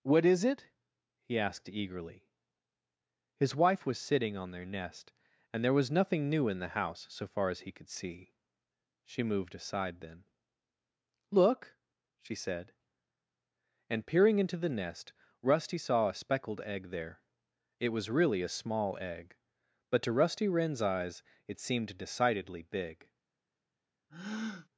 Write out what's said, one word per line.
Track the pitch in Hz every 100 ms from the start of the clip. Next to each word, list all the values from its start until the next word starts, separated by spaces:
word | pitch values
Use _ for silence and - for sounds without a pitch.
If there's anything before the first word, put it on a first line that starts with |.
"What | 135 156
is | 170 180
it?" | 233 277 - _ _ _ _ _
he | _ 117
asked | 101 - -
eagerly. | 104 98 90 85 - _ _ _ _ _ _ _ _ _ _ _
His | _ 135
wife | 131 175 196
was | - 123
sitting | - 143 113
on | 101 90
their | 90
nest. | 90 98 87 - - _ _ _ _
And | 113
there | 120
was | 139 123
nothing | 156 196 165 143
new | 156 120
in | 92
the | 90 107
house, | 87 85 -
so | - 101
far | - 95
as | 87
he | 101
could | - -
see. | - 92 87 90 _ _ _ _ _ _ _
She | _ -
moved | 117 101 87
aside | - - 101 92 87
then. | 80 85 _ _ _ _ _ _ _ _ _ _ _
"Look!" | 202 185 254 - _ _ _ _ _
she | -
said. | 107 - 87 92 _ _ _ _ _ _ _ _ _ _ _ _
And, | 113 -
peering | 165 208 208
into | 185
the | 170 165
nest, | 117 87 - - _ _ _
Rusty | 123 156 - 113
saw | - 120 107
a |
speckled | - - 135 - 104
egg | 104 98 92
there. | 87 80 - _ _ _ _ _ _
It | 120
was | 113 101
really | 127 170 98
a | 90
small | - 117 110 101 87
egg. | 92 82 87 - _ _ _ _ _
But | 123
to | -
Rusty | 117 170 - 208
Wren's | 170 165 131
eyes | 104 92 90 - _ _ -
it | 104
seemed | - 123 107 92
decidedly | 92 - 123 104 92 87
big. | 80 101 85 80 - _ _ _ _ _ _ _ _ _ _ 156 196 220 220 185 147